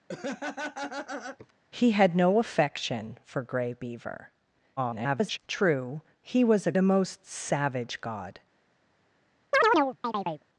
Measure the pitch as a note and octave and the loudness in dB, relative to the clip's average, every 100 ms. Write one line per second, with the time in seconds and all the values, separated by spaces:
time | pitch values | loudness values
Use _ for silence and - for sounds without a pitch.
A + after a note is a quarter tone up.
0 | _ E3+ C4+ B3 C#4+ C4+ D4 C#4 C#4 C#4 | _ -10 -8 -8 -8 -8 -10 -8 -8 -8
1 | D4+ C4 A#3 C4+ - _ _ - A#3+ G#3 | -10 -10 -10 -16 -20 _ _ 2 2 6
2 | F#3+ F3 F3+ G#3 A#3 - C#3+ - - A#2 | 4 6 4 4 0 0 0 -2 -6 -6
3 | A2 A2+ _ C#3+ A#2+ B2+ B2 B2 B2 A#2 | -8 -14 _ -8 -4 -4 -4 -6 -10 -10
4 | - - - _ _ _ _ - B2 G#2+ | -12 -14 -18 _ _ _ _ -4 -4 -2
5 | B2+ C#3+ G#3 - - - F#3+ C#3 B2 D3+ | -2 -2 -2 -4 -10 0 2 2 -2 -10
6 | _ _ - B3+ A#3 G#3+ - D3 F#3+ F#3+ | _ _ -2 2 4 4 2 2 4 4
7 | F#3 - - - - D3 C#3+ B2 A#2 - | 0 -6 -16 -14 -4 0 0 -2 -8 -8
8 | A#2 G#2+ F#2 - _ _ _ _ _ _ | -8 -8 -10 -16 _ _ _ _ _ _
9 | _ _ _ _ _ C#5 A4+ A#4 C4+ - | _ _ _ _ _ 4 6 6 4 -2
10 | A#3+ G#3 F3+ D3+ _ | -6 -4 -4 -6 _